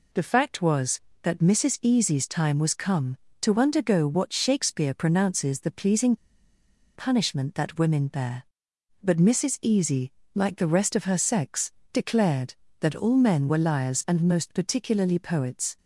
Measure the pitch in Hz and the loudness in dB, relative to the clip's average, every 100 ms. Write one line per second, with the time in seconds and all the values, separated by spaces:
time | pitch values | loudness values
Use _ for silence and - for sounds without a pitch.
0 | _ - 160 240 285 - 170 143 127 - | _ -6 0 0 0 -2 0 0 -2 -6
1 | - - 175 165 165 214 285 - 240 247 | -10 -6 -6 2 2 4 0 -2 2 2
2 | 208 143 - - 156 147 156 - 190 180 | 2 -2 -2 -2 0 0 -2 -4 -2 -2
3 | 131 131 - - - 208 277 311 262 185 | -2 -8 -16 -4 -2 2 2 0 2 2
4 | 147 170 190 - - 277 - - 143 131 | 2 -2 -4 -4 -2 -2 -2 -2 -4 0
5 | 165 175 196 180 139 135 170 - 196 214 | 0 2 0 -2 -4 -4 -6 -4 -2 2
6 | 247 226 _ _ _ _ _ _ _ - | 2 0 _ _ _ _ _ _ _ -10
7 | - 247 160 143 135 - 147 - 165 151 | -2 0 0 -4 -4 -4 -6 0 0 2
8 | 139 139 123 123 - _ _ _ _ _ | -2 -4 -6 -8 -12 _ _ _ _ _
9 | 190 165 185 247 285 - 240 208 160 135 | 0 4 4 4 -2 -4 0 0 2 -2
10 | 127 _ - 202 196 185 165 175 208 220 | -4 _ -10 -2 -2 0 0 2 2 -2
11 | 190 185 - 220 135 - - - _ - | -2 -2 0 -2 -2 -6 -8 -12 _ -4
12 | - 226 190 135 127 - - _ 160 - | 0 2 2 0 -4 -12 -20 _ -4 0
13 | 214 262 240 160 139 156 165 143 131 131 | 0 4 4 2 2 2 2 0 -2 -4
14 | - 175 175 175 - - 175 254 - 208 | -2 0 2 0 -2 -6 -4 -6 -2 0
15 | 185 175 - 160 127 - - - | 0 0 -2 -2 -2 -6 -10 -8